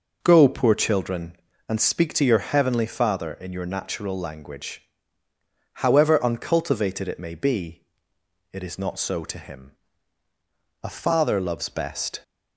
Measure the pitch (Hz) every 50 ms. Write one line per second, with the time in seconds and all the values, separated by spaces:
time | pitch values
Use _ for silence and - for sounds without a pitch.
0 | _ _ _ _ _ - 175 165 147 131 - - - 117 104 - - - 107 98
1 | 85 - 92 87 85 85 82 _ _ _ _ _ _ - 110 107 - - - -
2 | 170 160 - - 147 123 117 107 - - - 147 131 127 123 117 113 107 - -
3 | 123 110 98 87 85 80 - - 92 92 90 92 90 87 95 95 - - - -
4 | 104 98 95 95 87 78 78 78 73 73 71 71 - - - - _ _ _ _
5 | _ _ _ _ _ _ _ _ _ _ _ _ _ _ _ - - 123 127 143
6 | 151 143 160 - 123 120 117 113 - - 170 165 165 - 131 104 107 95 92 -
7 | 98 90 - - 87 85 85 - - 139 131 101 85 85 82 _ _ _ _ _
8 | _ _ _ _ _ _ _ _ _ _ - 95 87 87 - - 98 92 - -
9 | - - 95 85 82 - - 80 - - 69 65 65 67 _ _ _ _ _ _
10 | _ _ _ _ _ _ _ _ _ _ _ _ _ _ _ _ - - - -
11 | - 170 165 165 156 127 110 98 95 87 85 82 - - _ 80 73 69 - -
12 | - - - - _ _ _ _ _ _ _